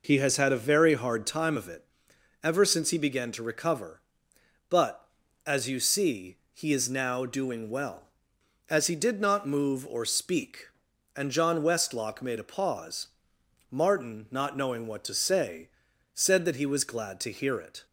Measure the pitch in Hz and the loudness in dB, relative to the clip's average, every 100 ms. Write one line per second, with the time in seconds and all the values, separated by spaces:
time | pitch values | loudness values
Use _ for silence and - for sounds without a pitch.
0 | - 143 139 139 139 127 117 151 165 135 | 4 4 4 4 2 2 4 6 6 6
1 | 123 113 104 156 160 143 90 82 _ _ | 0 -2 -4 -2 -2 -2 -6 -16 _ _
2 | _ _ _ _ 160 170 202 165 - 170 | _ _ _ _ 0 4 4 4 0 0
3 | 143 131 120 117 117 113 165 143 87 80 | 0 -2 -4 -6 -8 -4 -2 -2 -4 -16
4 | _ _ _ _ _ _ _ 180 123 - | _ _ _ _ _ _ _ 4 4 -2
5 | _ _ _ _ - 139 123 131 - 208 | _ _ _ _ -2 -2 0 -2 0 2
6 | 185 107 92 - _ - 156 139 120 135 | 2 0 -10 -18 _ -6 0 0 0 -2
7 | 127 127 127 135 131 117 110 127 135 87 | -2 -2 -4 -2 -2 -4 -6 -6 -6 -8
8 | - _ _ _ _ _ _ 156 151 165 | -20 _ _ _ _ _ _ 2 2 2
9 | 226 208 208 202 139 143 143 135 135 117 | 0 2 2 2 0 0 0 0 -4 -4
10 | 113 - - 180 - - - _ _ _ | 0 -2 0 -2 -2 -16 -20 _ _ _
11 | _ - 139 131 165 165 156 170 - 117 | _ -6 -2 2 2 2 2 2 0 -2
12 | 110 - 127 113 101 - 190 101 82 - | -6 -6 -6 -6 -6 -4 -2 -2 -8 -12
13 | - _ _ _ _ _ _ 131 175 202 | -12 _ _ _ _ _ _ 0 2 2
14 | 120 107 110 131 139 139 135 117 113 104 | -2 -12 -6 -4 -4 -2 -2 -2 -6 -8
15 | - - - 185 117 82 82 _ _ _ | -6 -4 2 2 0 -6 -16 _ _ _
16 | _ - - 190 170 135 143 139 - 117 | _ -2 4 4 4 -2 -2 0 -2 -4
17 | 104 98 117 98 135 117 - - - | -6 -6 -10 -4 -4 -4 -6 -18 -18